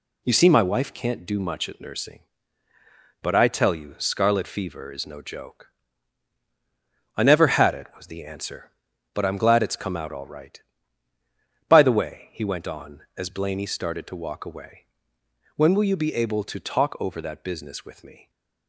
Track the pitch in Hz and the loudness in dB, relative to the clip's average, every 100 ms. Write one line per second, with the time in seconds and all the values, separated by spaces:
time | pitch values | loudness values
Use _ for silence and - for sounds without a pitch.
0 | _ _ - 117 180 131 92 104 139 - | _ _ -2 6 8 8 6 0 -2 -4
1 | 120 120 92 104 90 78 - - 71 71 | -6 -4 -4 -4 -2 -4 -8 -10 -12 -10
2 | - 78 _ _ _ _ _ _ _ _ | -12 -16 _ _ _ _ _ _ _ _
3 | _ _ 87 98 120 - 110 82 73 69 | _ _ 0 4 4 4 0 0 -8 -8
4 | - - 101 101 90 - 90 71 69 69 | -6 0 0 0 -2 -6 -8 -10 -12 -12
5 | 76 73 71 76 67 _ - _ _ _ | -12 -12 -12 -12 -14 _ -20 _ _ _
6 | _ _ _ _ _ _ _ _ _ _ | _ _ _ _ _ _ _ _ _ _
7 | _ - 120 151 156 - 107 71 69 - | _ 2 4 6 4 4 2 2 -14 -20
8 | - 82 76 76 - 69 - _ _ _ | -14 -14 -12 -12 -12 -12 -18 _ _ _
9 | _ - 98 98 110 117 107 - 95 87 | _ -2 -2 2 4 4 2 -4 -6 -6
10 | 78 73 69 71 69 - _ _ _ _ | -6 -10 -12 -14 -16 -20 _ _ _ _
11 | _ _ _ _ _ _ _ 165 131 110 | _ _ _ _ _ _ _ 8 8 4
12 | 80 - - - 104 90 87 78 73 71 | 0 -8 -20 -6 -4 -4 -4 -8 -12 -18
13 | - - 92 - 98 98 101 - 87 82 | -18 -10 -8 -4 -4 -2 -6 -4 -6 -6
14 | - 90 80 73 85 78 67 - _ _ | -8 -10 -8 -8 -12 -12 -16 -20 _ _
15 | _ _ _ _ _ - 156 196 208 180 | _ _ _ _ _ 2 2 4 0 0
16 | 156 117 113 107 101 98 - - 143 - | -2 0 0 -2 -4 -8 -4 0 0 -2
17 | 98 85 80 78 92 82 73 71 - - | -6 -4 -8 -8 -6 -6 -8 -14 -16 -18
18 | 69 - _ _ _ _ | -20 -20 _ _ _ _